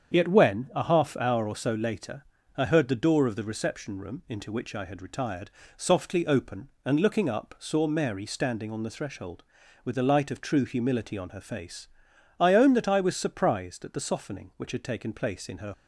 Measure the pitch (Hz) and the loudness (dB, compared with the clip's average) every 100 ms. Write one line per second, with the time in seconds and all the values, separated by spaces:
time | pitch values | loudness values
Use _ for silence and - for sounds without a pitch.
0 | _ 170 175 208 135 98 139 - 123 165 | _ 0 4 6 6 4 -4 -4 4 4
1 | 139 - 123 120 107 107 123 110 113 107 | 4 -2 0 0 -2 -2 -2 -2 -2 -4
2 | - 139 _ _ _ - 127 165 127 120 | -10 -14 _ _ _ -4 4 4 4 2
3 | 160 156 127 104 104 107 165 - - 98 | 4 4 2 0 -6 -4 -4 -6 -10 -10
4 | 95 143 - 107 - 110 - 107 90 92 | -10 -12 -10 -10 -6 -6 -6 -10 -10 -12
5 | 92 - 120 90 101 _ - _ - 175 | -10 -6 -6 -6 -12 _ -20 _ 2 2
6 | - 180 165 135 - 95 135 _ 123 147 | 2 -4 2 0 0 -14 -14 _ -2 2
7 | 208 220 170 110 - - - 156 156 160 | 2 2 -2 -2 -8 -18 -4 0 0 0
8 | 139 98 107 - 139 113 110 110 110 - | -2 -4 -10 -4 -2 -2 -6 -6 -8 -8
9 | 143 - 92 87 _ _ _ _ 123 123 | -10 -10 -12 -14 _ _ _ _ -6 0
10 | 127 143 139 131 - 151 120 123 123 120 | 4 4 2 -6 0 2 2 0 0 -2
11 | 104 104 90 98 - 110 87 - - _ | -4 -8 -8 -12 -10 -10 -10 -16 -18 _
12 | _ _ _ _ 175 196 277 240 202 196 | _ _ _ _ 6 8 8 6 4 2
13 | 185 165 - - 180 104 90 - - 139 | 2 -2 -6 2 2 2 -4 -12 -10 -8
14 | - 190 - 95 92 _ 117 123 - 110 | -6 -6 -6 -12 -12 _ -8 -6 -6 -6
15 | 113 104 123 92 - 92 104 - | -6 -4 -6 -6 -12 -10 -12 -12